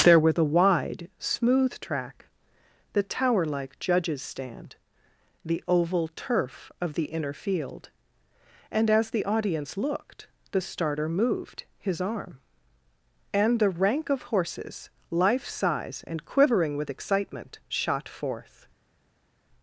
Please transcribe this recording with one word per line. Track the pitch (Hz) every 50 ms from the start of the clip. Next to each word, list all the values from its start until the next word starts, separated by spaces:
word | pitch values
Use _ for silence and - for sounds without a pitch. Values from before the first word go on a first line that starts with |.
| -
There | 175 170 160
were | 151 160 151
the | 170 160
wide, | 147 147 170 185 196 185 147 135 139 - - 170 - _ _
smooth | - - - - 240 233 254 269 262 254 - -
track, | - - 156 135 127 131 - _ - _ _ _ _ _ _ _ _ _ _ _ _ _ -
the | 208 202
tower | _ - - 262 254 240 196 165
like | 156 143 139 135 135 - _
judges' | - - 175 180 170 - 151 131 -
stand, | - - - 131 127 120 123 120 131 - _ _ _ _ _ _ _ _ _ _ _ _ _ _
the | 160 165 156 _
oval | - 180 175 170 165 185 175 165 160 _
turf | - - - 247 202 139 127 - - - - - _
of | 180 165 147
the | - 156
inner | - 156 165 151 139 143
field, | - - 202 196 170 139 127 - 120 - - _ _ _ _ _ _ _ _ _ _ _ _ _ _ _ _
and | - 220 226 214
as | 214 214 226 -
the | - 220 -
audience | 196 214 220 202 202 165 151 147 - -
looked | 190 233 302 277 - _ - - - - _ _ _ _ _ -
the | 190
starter | 180 - - - 175 151 147 147 156
moved | 160 165 180 226 254 196 117 - - - - - _ _
his | _ - 208 175 151
arm, | 180 202 233 202 120 - - 131 _ _ _ _ _ _ _ _ _ _ _ _ _ _ _ _ _ _
and | - 202 208 226 240 214
the | 214 196
rank | 175 165 190 196 247 311 302 -
of | 277 254 -
horses, | - 233 196 170 - - - - - - - - - _ _ _ _
life | 170 170 180 196 240 262 -
size | - - - 202 180 151 123 73 90 - - -
and | - 165 156 _
quivering | - - 277 277 262 247 190 165 151 147
with | 143 147 147
excitement, | 143 - - - 196 196 202 _ - 123 - - - - _
shot | _ - - - - 147 139 - -
forth. | - - - 135 120 113 117 - - - - _ _ _ _ _ _ _ _ _ _ _ _ _ _ _ _ _ - _